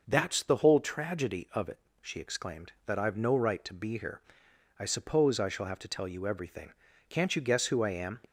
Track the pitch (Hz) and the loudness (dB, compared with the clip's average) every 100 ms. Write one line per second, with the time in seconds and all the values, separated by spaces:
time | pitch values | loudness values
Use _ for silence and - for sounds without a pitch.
0 | - 135 175 - - 131 156 147 - - | 2 0 2 -4 2 6 8 8 4 -6
1 | 160 175 131 90 - 113 87 - _ _ | -6 -2 -2 -2 -4 -6 -6 -10 _ _
2 | - 82 - - 95 80 - _ - 101 | -12 -10 -8 -8 -8 -10 -16 _ -4 0
3 | 107 104 117 131 113 95 - 90 110 113 | 0 0 2 4 2 0 -6 -8 -6 -4
4 | 82 - _ - _ _ _ _ 104 - | -6 -10 _ -20 _ _ _ _ -4 -4
5 | - 156 147 117 98 - 95 95 - - | 0 4 4 4 -2 -2 -6 -6 -8 -6
6 | 95 90 98 95 87 - 78 _ _ _ | -6 -4 -4 -4 -8 -12 -16 _ _ _
7 | _ 156 185 165 123 120 - 127 107 87 | _ -2 0 -2 2 2 2 2 0 -2
8 | 90 117 - | -6 -8 -14